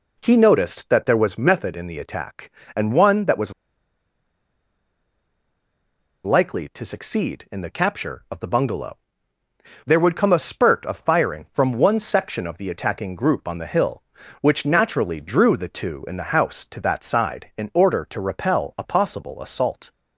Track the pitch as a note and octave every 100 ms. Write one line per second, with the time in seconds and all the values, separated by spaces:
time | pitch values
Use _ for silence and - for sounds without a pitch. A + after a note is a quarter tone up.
0 | _ _ - A#3 A3 C3+ F2 - - A#2
1 | - A#2 G#2+ - A#2+ F#3+ F#2+ E2+ F2 D#2
2 | - F2+ A#1 - - _ - - G#2+ C3
3 | G3+ G3+ F3+ A#2 G#2 - _ _ _ _
4 | _ _ _ _ _ _ _ _ _ _
5 | _ _ _ _ _ _ _ _ _ _
6 | _ _ F#2+ C#3+ F#3 F#2+ D2 - A2 -
7 | - A3 C#3+ C#2 - G2 E2+ - F#3 -
8 | - C2 _ E2+ F2+ A#2 C3 F2 A1+ -
9 | _ _ _ _ _ _ - - - D#3+
10 | F3 E3+ G3+ F3 - - A#3 C3 - G2
11 | - E3+ A2+ D#2 - - C3 A#2 F3 A3
12 | - F#3 - - F2 E2+ G2 E2+ A#2 G2+
13 | G2 F2+ C#3 C3+ - E2+ D#2+ E3 G2+ -
14 | _ _ - - D3+ D3 D3 E3+ A3 C#3+
15 | F#2 D#2+ D2 B2 A#3+ B2 F2 - F#2+ C#2+
16 | - F2+ D#2+ D#3+ A#2 - - - F#2 D#2
17 | - A#2+ G2 B1+ - - G#2 E3+ F#3 G#2
18 | D2+ - F#2+ - F#3 D#3 C#2+ - - F#3
19 | G3+ F#2+ C#2 C#2 - - B2+ - - _
20 | _